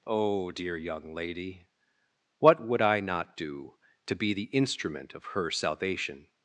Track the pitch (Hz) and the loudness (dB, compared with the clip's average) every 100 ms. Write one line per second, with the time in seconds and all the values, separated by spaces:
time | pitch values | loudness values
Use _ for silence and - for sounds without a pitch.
0 | - 110 104 101 90 87 87 82 82 78 | 0 2 2 2 -2 -4 -4 -4 -6 -6
1 | 78 80 85 85 92 90 _ _ _ _ | -8 -6 -6 -6 -8 -12 _ _ _ _
2 | _ _ _ _ 151 165 113 120 107 104 | _ _ _ _ 8 8 2 2 4 4
3 | 98 87 82 - 78 71 67 _ _ _ | 2 -2 -4 -8 -8 -8 -12 _ _ _
4 | - - 104 98 107 135 131 - 92 73 | -8 -2 -2 -2 0 0 0 -2 -6 -8
5 | 67 73 - 101 82 - 85 76 95 90 | -12 -16 -6 -4 -2 -2 -2 -2 -2 -2
6 | - 69 76 _ | -6 -10 -20 _